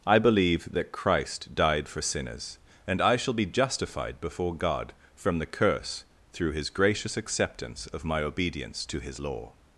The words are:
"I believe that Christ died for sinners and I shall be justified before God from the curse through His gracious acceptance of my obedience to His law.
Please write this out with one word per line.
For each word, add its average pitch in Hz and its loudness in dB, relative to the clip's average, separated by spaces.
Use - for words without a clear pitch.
"I 104 8
believe 98 4
that - -2
Christ - 0
died 76 2
for - -8
sinners 62 -6
and 92 0
I 107 6
shall 123 -2
be 113 2
justified 67 -2
before 87 -4
God 71 -2
from 87 0
the 78 -4
curse - 0
through 82 0
His 73 -4
gracious 104 2
acceptance - -4
of - -10
my 78 0
obedience 76 -4
to 76 -6
His 67 -10
law. 62 -6